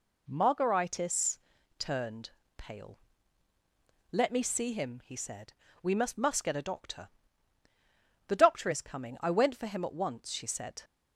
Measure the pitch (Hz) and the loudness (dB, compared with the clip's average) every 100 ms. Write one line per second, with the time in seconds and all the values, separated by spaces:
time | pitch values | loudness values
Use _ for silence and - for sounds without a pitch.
0 | _ _ - 139 214 285 254 190 180 - | _ _ -10 2 4 4 2 2 0 -2
1 | 175 - - - _ _ _ _ - 135 | -2 0 -2 -4 _ _ _ _ -4 -2
2 | 117 110 113 _ _ - - 104 104 101 | -2 -8 -14 _ _ -16 -12 -12 -12 -18
3 | _ _ _ _ _ _ _ _ _ _ | _ _ _ _ _ _ _ _ _ _
4 | _ 185 254 247 240 - 240 214 131 123 | _ 2 2 2 0 0 -2 -2 -4 -6
5 | - 131 - 101 107 _ - - 175 202 | -12 -10 -10 -10 -14 _ -20 -4 0 2
6 | 240 - 277 - - 143 165 185 - - | 2 2 2 2 0 -2 -2 -6 -8 -14
7 | - _ _ _ _ _ _ _ _ _ | -14 _ _ _ _ _ _ _ _ _
8 | _ _ - 196 320 - 190 147 - 135 | _ _ -6 6 6 6 -2 -2 -6 -10
9 | 120 127 170 175 277 247 220 190 175 156 | -10 -2 2 4 4 2 -6 -4 -4 -2
10 | 185 117 - - 113 - 113 - - _ | -4 -4 -8 -8 -6 -6 -8 -10 -18 _
11 | _ | _